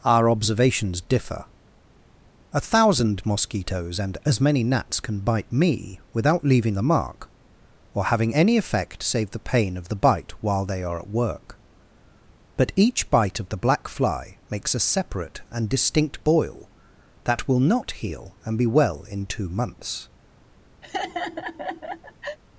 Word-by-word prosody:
Our 115 -1 +5
observations 110 -3 +2
differ. 90 - -3 1.1
A - - 0
thousand 125 - +3
mosquitoes 95 -5 0
and 95 -2 -5
as 145 -6 +4
many 140 -3 +3
gnats 125 +2 +2
can 110 -6 -4
bite 110 +1 -2
me 120 - 0
without 150 +9 +2
leaving 120 -7 +2
a - - -2
mark, - - -1 0.6
or - - -3
having 115 -1 +1
any 185 +11 +4
effect 220 - -2
save 110 -5 +2
the 115 - -8
pain 105 -8 -1
of 90 -1 -11
the 110 - -5
bite 100 - +1
while 100 -2 -2
they 95 -2 -5
are 85 -1 -5
at 85 - -16
work. 115 +2 -4 1.0
But - - +2
each 220 +6 +3
bite 110 -1 +2
of 95 - -9
the - - -6
black 90 - 0
fly - - -3
makes - - +2
a - - -1
separate - - +3
and 115 -2 -4
distinct 145 +5 +3
boil, 155 +1 0 0.5
that 120 -1 -2
will 130 -2 +2
not 210 - +1
heal 95 +1 -10
and 110 0 -4
be 125 - +2
well 145 +5 +2
in 100 -3 -9
two 100 -2 -6
months. 110 +8 -5
115 Hz, 145 wpm, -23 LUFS, 100-135 Hz, 1.1 s, Our